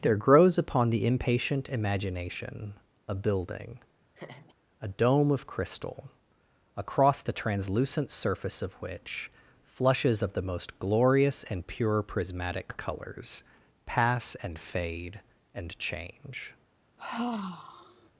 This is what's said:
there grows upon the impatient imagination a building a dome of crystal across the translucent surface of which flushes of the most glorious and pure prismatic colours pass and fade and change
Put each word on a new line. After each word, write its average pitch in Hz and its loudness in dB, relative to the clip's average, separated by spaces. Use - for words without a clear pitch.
there 113 4
grows 151 8
upon 127 2
the 110 2
impatient 123 0
imagination 101 -4
a 107 -6
building 101 -4
a 104 -6
dome 135 4
of 139 0
crystal - -8
across 139 4
the 120 -4
translucent 107 0
surface - -2
of 90 -6
which - -10
flushes 127 2
of 98 -2
the 98 -2
most 90 -6
glorious 127 4
and 90 -6
pure 107 0
prismatic 90 -4
colours - -8
pass 120 0
and 85 -8
fade 87 -6
and 85 -10
change - -10